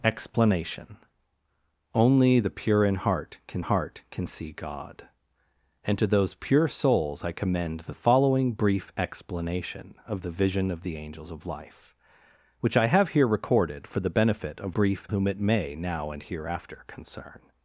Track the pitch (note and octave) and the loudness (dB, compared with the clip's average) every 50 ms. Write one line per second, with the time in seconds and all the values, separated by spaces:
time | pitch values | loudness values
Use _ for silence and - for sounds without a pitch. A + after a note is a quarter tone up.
0 | - A2+ A2 - - - - A#2 A2+ G#2+ G2 E2+ E2 - - - - - G#2 _ | 2 0 0 0 -12 -4 2 2 4 4 4 2 -2 -6 -10 -12 -14 -16 -20 _
1 | _ _ _ _ _ _ _ _ _ _ _ _ _ _ _ _ _ _ - A2 | _ _ _ _ _ _ _ _ _ _ _ _ _ _ _ _ _ _ 2 4
2 | A2+ B2+ C3+ C3+ B2+ B2+ B2+ B2 G2+ G2 - - - A2 G#2 G#2 G#2 G2+ G2 F#2 | 6 6 6 6 6 6 6 4 4 2 -4 -2 0 2 4 4 4 4 2 0
3 | - G2+ F#2 D2+ D#2 _ - - _ - - F2+ E2+ - G#2 F#2 D2+ D2+ _ - | 0 0 0 0 -4 _ -16 -20 _ -8 -8 -6 -2 0 0 0 0 -4 _ -18
4 | _ _ - - F#2 - - - E2 D#2 D2+ - E2 D2+ D2 C#2 D2 E2 - - | _ _ -8 -6 -6 -6 -6 -8 -10 -10 -10 -10 -10 -10 -8 -10 -12 -14 -16 -20
5 | - _ _ _ _ _ _ _ _ _ _ _ _ _ _ _ _ - G#2 - | -20 _ _ _ _ _ _ _ _ _ _ _ _ _ _ _ _ -2 0 0
6 | A2+ F#2+ G#2 G2+ G2 F#2 - _ - - C3 D3 E3 D3 - - - C3+ B2 F#2 | 2 2 4 2 2 2 -2 _ -2 2 4 4 4 2 -2 0 2 2 2 2
7 | D#2 D2 D2 - - F2 E2+ - G#2 F#2 F2+ F2 E2+ E2 D#2+ D#2+ - - - - | 0 -2 -6 -6 -6 -8 -6 -2 -2 0 0 0 -2 -4 -6 -8 -8 -12 -14 0
8 | - A#2+ B2 C3 C#3 C3+ C3 C3 C3 B2 A2 - A2 G2+ G2 F#2+ - - _ - | 2 4 4 6 4 4 2 2 0 -2 -2 0 0 2 2 0 -4 -8 _ -6
9 | F2+ - - - - - F2 E2+ E2+ E2 F2 F2+ - - - - - G2+ - _ | -6 -4 -6 -16 -12 -8 -6 -4 -4 -2 -4 -4 -6 -6 -12 -12 -14 -16 -20 _
10 | _ - G#2+ F#2 F2 F2+ D#2+ F2+ G2 F#2+ F#2 G2 F#2+ F#2+ F2+ E2 - F2 D#2+ D2+ | _ -8 -8 -6 -6 -8 -2 0 0 2 2 0 -2 -2 -4 -4 -6 -8 -8 -6
11 | D2+ D2+ D2 D2+ D#2 D#2+ E2 D2+ - F2+ D2+ D2 C#2+ - - - - - _ _ | -10 -10 -12 -12 -12 -12 -12 -10 -8 -8 -8 -8 -12 -18 -20 -20 -20 -20 _ _
12 | _ _ _ _ _ _ _ _ _ _ _ _ - A2 - B2 A2+ A#2 C#3+ G3 | _ _ _ _ _ _ _ _ _ _ _ _ -4 2 2 2 2 4 4 4
13 | G3+ - - D3 C3+ A2+ G#2+ G2+ - - C3 A2 F2+ D2+ D2 C#2+ - - - G2 | 2 4 4 2 4 4 2 0 0 2 2 2 2 2 -4 -12 -14 -6 -6 -4
14 | F2+ F#2 - A2 A2 A2+ G2+ - - D2+ D2 - - G2 E2+ A2 G#2 G2 G2 - | -4 0 2 2 2 2 0 -2 -6 -10 -10 -8 -10 -6 0 2 2 2 2 -2
15 | - - G#2 G2 G2 G2 F#2+ G2 G2+ G2+ A2+ G#2+ D#2+ C#2+ D2 D#2 E2+ F2+ E2+ D#2 | -4 -4 -2 0 0 0 0 0 0 2 2 0 0 -4 -8 -6 -6 -4 -4 -4
16 | D2+ D2+ D2 D2 - - F2+ D#2+ D#2 - E2+ F2 - - D#2 - - - - - | -6 -6 -8 -10 -8 -10 -10 -8 -6 -6 -6 -8 -8 -12 -18 -18 -16 -18 -18 -16
17 | - - - - - - - - _ _ _ _ | -14 -12 -12 -12 -14 -16 -20 -20 _ _ _ _